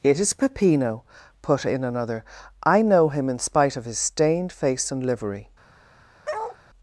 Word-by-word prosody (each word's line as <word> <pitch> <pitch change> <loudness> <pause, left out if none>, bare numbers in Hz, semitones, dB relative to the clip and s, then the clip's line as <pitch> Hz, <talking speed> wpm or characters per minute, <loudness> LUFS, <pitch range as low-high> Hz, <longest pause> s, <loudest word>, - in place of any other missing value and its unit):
"It 140 +5 +4
is 205 0 +3
Peppino," 150 - +1 0.4
put 145 -4 +1
in 135 -1 -2
another. 120 -2 -5 0.4
"I 200 +2 +6
know 185 -8 +5
him 140 -2 -2
in 125 - -3
spite 140 +3 +1
of 125 - -9
his 115 -2 -5
stained 165 +3 +1
face 130 -6 -1
and 130 -2 -5
livery! 105 -5 -5
135 Hz, 150 wpm, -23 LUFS, 120-160 Hz, 0.4 s, I